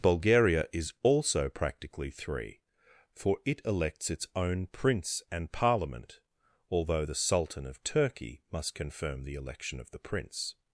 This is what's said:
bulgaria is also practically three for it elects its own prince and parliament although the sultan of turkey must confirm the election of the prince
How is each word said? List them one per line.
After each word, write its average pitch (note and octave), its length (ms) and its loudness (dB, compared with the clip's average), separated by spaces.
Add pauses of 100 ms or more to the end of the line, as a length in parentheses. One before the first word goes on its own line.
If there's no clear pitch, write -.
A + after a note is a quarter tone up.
bulgaria F2+ 680 6
is E2 220 -4 (100)
also A2+ 460 4
practically C#2+ 640 -4
three B1 520 -8 (520)
for - 320 0
it - 200 -2
elects F2 440 -2
its - 240 -4
own F2+ 340 0
prince - 640 -2
and E2 220 -6
parliament E2+ 720 -2 (480)
although D#2+ 360 2
the D2+ 120 -4
sultan E2 500 0
of C2 180 -12
turkey B2+ 580 -2 (100)
must - 240 -6
confirm D2 480 -6
the C#2+ 120 -8
election C2+ 440 -8
of - 120 -14
the - 80 -14
prince - 560 -8 (180)